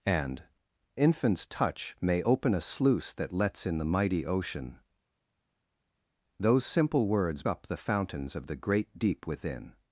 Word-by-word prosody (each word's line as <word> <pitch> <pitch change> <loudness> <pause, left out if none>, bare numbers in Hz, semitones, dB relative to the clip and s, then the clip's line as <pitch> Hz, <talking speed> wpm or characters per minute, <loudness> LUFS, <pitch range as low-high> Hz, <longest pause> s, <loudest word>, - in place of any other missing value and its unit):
And, 70 -9 0 0.5
infant's 140 - +3
touch - - -2
may 90 -1 +2
open 125 -1 +3
a 90 - 0
sluice 135 - +1
that - - -5
lets 100 +2 -1
in 85 -3 -1
the 80 - -2
mighty 95 0 +1
ocean, 90 -9 -4 1.6
those 120 +5 +5
simple 150 -8 +3
words 90 -8 0
up - - -2
the - - -4
fountains 90 -9 -3
of 65 - -8
the 75 +1 -6
great 100 +9 -1
deep - - 0
within. - - -7
95 Hz, 145 wpm, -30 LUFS, 80-115 Hz, 1.6 s, those